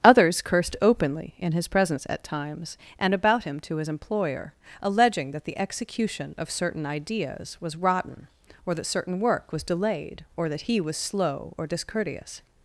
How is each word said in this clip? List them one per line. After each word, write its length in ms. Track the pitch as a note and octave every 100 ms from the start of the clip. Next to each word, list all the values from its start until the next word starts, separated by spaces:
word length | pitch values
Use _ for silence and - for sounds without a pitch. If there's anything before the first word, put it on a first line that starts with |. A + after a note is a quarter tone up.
Others 380 | A3 B3 E3+ F3+
cursed 340 | - F3+ - -
openly 540 | G3+ A#3 D3 D3+ - -
in 100 | F3+
his 160 | D#3+ E3
presence 400 | G3 F3+ C#3+ -
at 140 | -
times, 540 | - D3+ D3 D3+ D#3+ - - -
and 140 | F#3+
about 320 | F#3+ G#3+ A#3
him 160 | E3 C#3+
to 160 | - D#3+
his 120 | D#3
employer, 640 | D3+ - G#3+ E3 C3 D3+ _ - -
alleging 500 | G3+ G3+ A#3+ G3 C3+
that 140 | D3+ -
the 120 | -
execution 760 | G3 - A#3+ - A3 - C#3+ -
of 120 | E3
certain 360 | - F3 - D3
ideas 720 | D3+ D3 A3 C#3 - - -
was 160 | E3+ D#3+
rotten, 500 | F#3 F#3 - - C#3+ _ _ - -
or 80 |
that 120 | E3 -
certain 340 | F#3+ F#3 F3+
work 340 | A#3 F#3+ -
was 100 | D#3
delayed, 640 | - F3 G#3+ E3+ D3+ - - -
or 140 | E3
that 120 | D3
he 200 | - A#3
was 160 | D#3 D#3
slow 560 | - G3 E3+ C#3 - -
or 80 | D#3+
discourteous. 760 | E3+ - A3 F#3 - - - _ _